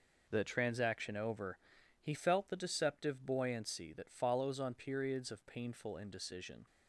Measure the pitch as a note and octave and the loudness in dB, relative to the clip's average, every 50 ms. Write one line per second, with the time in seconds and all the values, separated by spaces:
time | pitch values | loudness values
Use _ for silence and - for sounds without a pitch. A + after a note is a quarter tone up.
0 | _ _ _ _ _ _ G#2+ G#2+ G2 - - C3 B2 A#2+ A#2 A#2+ A#2+ A2+ A2 - | _ _ _ _ _ _ 2 2 2 4 2 2 2 2 4 4 4 2 2 0
1 | - - G#2+ G#2 A2 A2+ A2 F#2+ G2+ F#2 F2+ _ _ - - - - - _ _ | -4 -4 -2 0 0 0 0 -2 -4 -6 -6 _ _ -20 -20 -20 -20 -20 _ _
2 | _ D3+ D3+ - - F3 F3 G3 G3+ - A3 F#3 F#3 F3 - - D#3+ D3 - _ | _ -4 -4 2 4 6 6 6 4 -2 -6 -4 -4 -4 0 2 2 2 2 _
3 | - D3+ C3+ C3 B2+ C3 C3+ C3 B2+ B2+ B2 A#2 G#2+ - - - E2+ D#2 - - | -2 -2 -2 -2 -2 0 2 2 2 2 0 0 -2 -4 -6 -6 -8 -8 -8 -10
4 | - - - - C3 B2 B2 B2+ C3+ C#3 C3+ C3 C3+ B2+ A#2+ - - C#3 C3+ C3+ | -10 -12 -4 0 2 4 4 4 2 0 0 0 -2 -2 -4 -4 -4 -2 0 0
5 | C3+ C3+ C3 C3 B2+ - A2 G2+ _ - - B2 A#2+ B2 A#2 - - A2 F#2+ E2 | 2 2 0 0 -2 -4 -8 -8 _ -10 -8 -4 -4 -4 -6 -4 -6 -6 -6 -4
6 | G#2 G2+ F2+ F#2 - - F#2 F2+ F2+ - C#2+ - A2 _ _ _ _ | -6 -8 -8 -8 -8 -6 -6 -8 -8 -8 -10 -12 -16 _ _ _ _